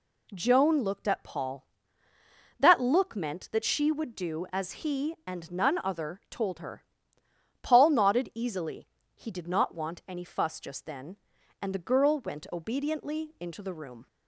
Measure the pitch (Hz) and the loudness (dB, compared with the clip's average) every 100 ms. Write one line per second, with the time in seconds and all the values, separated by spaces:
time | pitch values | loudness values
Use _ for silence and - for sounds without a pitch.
0 | _ _ _ 185 226 254 302 311 196 196 | _ _ _ -6 4 6 6 2 0 -2
1 | 208 - - 147 131 135 _ _ _ _ | -2 -4 -4 -4 -4 -6 _ _ _ _
2 | _ _ _ _ _ _ 294 359 247 320 | _ _ _ _ _ _ 6 6 6 2
3 | 381 208 156 160 - 147 - - 294 294 | 2 -2 -4 -6 -2 -2 -2 0 0 0
4 | 285 214 175 156 180 190 185 - 311 277 | -6 -4 -4 -4 -2 -4 -4 -6 -4 -2
5 | 294 330 - 185 170 175 226 359 190 170 | -2 -6 -8 -8 -6 0 0 2 -2 -4
6 | 156 185 _ - 208 175 156 98 _ _ | -6 -8 _ -4 -4 -4 -10 -10 _ _
7 | _ _ _ _ _ _ - 247 311 277 | _ _ _ _ _ _ 6 8 8 6
8 | 196 214 247 226 240 190 160 120 - _ | 4 4 -2 -6 -4 -4 -6 -8 -16 _
9 | _ _ 226 180 165 185 - 170 156 175 | _ _ -8 -8 -2 0 0 -2 -6 -8
10 | - 180 175 - 165 - - 131 - 139 | -12 -12 -8 -2 -2 -4 -12 -12 -10 -10
11 | 139 202 _ _ _ _ 196 190 170 262 | -10 -14 _ _ _ _ -4 -4 0 4
12 | 285 302 180 147 - 175 165 262 294 311 | 4 2 -4 -8 -8 -8 -4 -2 -2 -4
13 | 277 311 311 _ 175 - 190 165 139 120 | -4 -6 -8 _ -10 -8 -8 -8 -10 -12
14 | 127 _ | -18 _